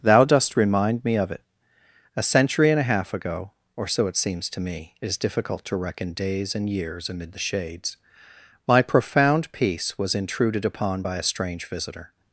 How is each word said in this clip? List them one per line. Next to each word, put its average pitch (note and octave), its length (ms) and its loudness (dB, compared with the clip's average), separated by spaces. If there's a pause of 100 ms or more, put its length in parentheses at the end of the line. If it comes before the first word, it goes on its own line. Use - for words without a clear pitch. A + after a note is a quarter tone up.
"Thou A2+ 220 10
dost C#3+ 320 4
remind G#2+ 480 2
me A#2 100 2
of F#2+ 160 0
it. - 100 -8 (720)
A - 80 -2
century C#3+ 480 2
and D3+ 80 2
a B2+ 100 -2
half G2+ 240 -2
ago, F2+ 380 -6 (240)
or G2+ 120 -6
so G#2+ 200 -2
it F#2 100 -4
seems F2+ 320 -4
to - 100 -8
me E2+ 400 -8
(it - 60 -8
is F#2+ 120 -4
difficult - 480 -4
to - 100 -4
reckon F2+ 380 -6
days G2 420 -4
and G#2 120 -4
years F2 400 -6
amid F2 260 -10
the - 60 -14
shades), F2 580 -6 (720)
my B2 140 6
profound C#3+ 680 2
peace - 480 -2
was G2 160 -2
intruded G#2+ 500 0
upon F#2+ 380 -2
by F#2 160 -4
a F2 60 -6
strange F2 420 -6
visitor. E2 480 -10 (200)